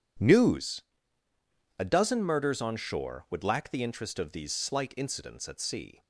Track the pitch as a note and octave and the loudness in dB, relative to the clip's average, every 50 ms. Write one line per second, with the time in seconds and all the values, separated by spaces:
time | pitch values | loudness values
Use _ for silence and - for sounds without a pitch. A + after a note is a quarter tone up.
0 | _ _ _ - F#2+ A#2+ F#3 A#3+ B3 - D#2+ C2+ - - - - _ _ _ _ | _ _ _ 2 6 8 8 8 8 6 4 2 -4 -8 -10 -10 _ _ _ _
1 | _ _ _ _ _ _ _ _ _ _ _ _ _ _ _ - G2 F#2 - F3 | _ _ _ _ _ _ _ _ _ _ _ _ _ _ _ -6 0 2 4 4
2 | G#3+ - B3+ A#3+ G3+ E3+ D#3 D3 C#3 C#3+ C3 - A#2+ A2+ A2+ G#2+ - - - D2+ | 4 4 2 0 2 2 0 2 2 0 0 0 -2 -4 -4 -4 -6 -4 -4 -4
3 | C2+ B1+ B1+ C2+ - _ F2 E2 F2+ G2 A2+ C#3+ - - - C3+ A#2+ A#2 A2+ - | -4 -4 -8 -10 -8 _ -6 -2 0 0 0 0 -2 -6 -4 -2 -2 -4 -4 -6
4 | A2+ - - - F2 D2+ - E2 D2 D2 - - - - C3+ C#3 C#3 - - - | -10 -8 -4 -6 -6 -4 -6 -8 -6 -6 -4 -4 -4 -2 -2 -2 -4 -4 -4 -6
5 | C#3 C3+ - - - - A1+ - - - - - - - - G#2+ A#1+ G1+ G1+ _ | -6 -6 -6 -10 -10 -14 -14 -12 -12 -12 -10 -8 -6 -6 -6 -6 -8 -12 -16 _
6 | _ | _